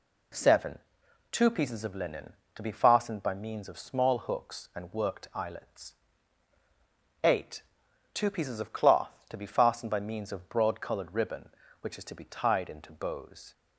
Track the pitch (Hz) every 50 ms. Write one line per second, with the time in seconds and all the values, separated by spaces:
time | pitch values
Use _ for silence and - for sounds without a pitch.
0 | _ _ _ _ _ _ - - - 139 113 101 - 78 71 - _ _ _ _
1 | _ _ _ _ _ _ - - 240 233 233 - 147 113 120 107 107 104 92 98
2 | 92 82 76 76 - - - _ _ _ _ - 107 110 107 - - 120 120 117
3 | - - 110 101 - 104 95 98 107 110 110 107 98 - - - - - - 127
4 | 127 131 127 117 - - 101 - - - - - - _ _ 90 90 90 - 110
5 | 107 98 - - - - - 104 92 87 87 85 - _ _ - - - _ _
6 | _ _ _ _ _ _ _ _ _ _ _ _ _ _ _ _ _ _ _ _
7 | _ _ _ _ - 165 135 87 - - - - _ _ _ _ _ _ _ _
8 | _ _ _ - 208 202 202 - 147 135 120 107 107 - - - - 143 107 -
9 | - - - _ _ _ - 98 101 98 - - 120 120 113 - - 107 107 101
10 | 101 107 110 110 104 95 101 90 90 _ - 117 110 110 104 - - - 113 101
11 | 92 82 90 110 110 - - 69 67 - _ _ - - - _ - 110 - -
12 | - - 92 82 80 - - - - 117 107 95 92 - 78 78 73 - 80 -
13 | - 90 80 69 67 - - - - - _ _ _ _ _